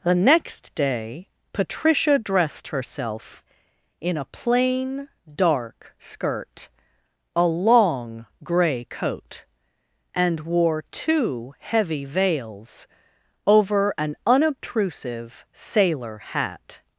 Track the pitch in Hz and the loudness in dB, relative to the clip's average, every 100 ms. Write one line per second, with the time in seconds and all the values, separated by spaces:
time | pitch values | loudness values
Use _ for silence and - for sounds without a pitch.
0 | 175 180 202 330 - - - - 139 120 | 2 4 4 4 2 -16 -10 -2 -2 -2
1 | 110 143 190 _ _ - 185 - 320 311 | -6 -10 -14 _ _ -4 -4 0 2 2
2 | - 285 214 190 156 - - 143 - - | 2 0 2 0 0 -4 -6 -6 -6 -6
3 | 120 110 - - _ _ _ _ _ _ | -6 -6 -10 -20 _ _ _ _ _ _
4 | 170 160 135 - 240 247 254 254 262 269 | -4 -4 -6 -6 0 2 2 -2 -4 -8
5 | 285 _ - 147 175 139 117 _ - _ | -10 _ -18 0 2 2 -4 _ -20 _
6 | - - 160 117 - - - _ _ _ | -18 -6 -2 -2 -6 -16 -20 _ _ _
7 | _ _ _ 170 175 165 202 240 190 131 | _ _ _ 0 2 2 4 6 4 0
8 | 117 113 117 _ 143 175 170 127 120 - | -6 -10 -14 _ -2 2 2 0 -6 -4
9 | 165 95 _ - _ _ _ _ _ _ | -4 -4 _ -16 _ _ _ _ _ _
10 | _ - 180 160 156 175 170 156 - - | _ 0 0 0 0 2 2 0 -6 -6
11 | - 320 214 123 123 - - 226 175 151 | 0 0 0 -2 -8 -14 -2 0 0 -4
12 | 139 160 190 151 113 101 123 - - _ | -2 0 0 0 -4 -12 -14 -18 -20 _
13 | _ _ _ _ - 214 196 202 202 - | _ _ _ _ 4 6 6 2 0 0
14 | 151 - - 269 311 269 - 233 196 - | -4 -2 4 4 4 0 -4 -2 -2 -4
15 | 127 117 117 - _ - - 220 190 147 | -6 -6 -10 -16 _ -16 -2 2 2 0
16 | 117 107 - 147 113 87 - - _ | -4 -10 -6 -4 -4 -6 -18 -20 _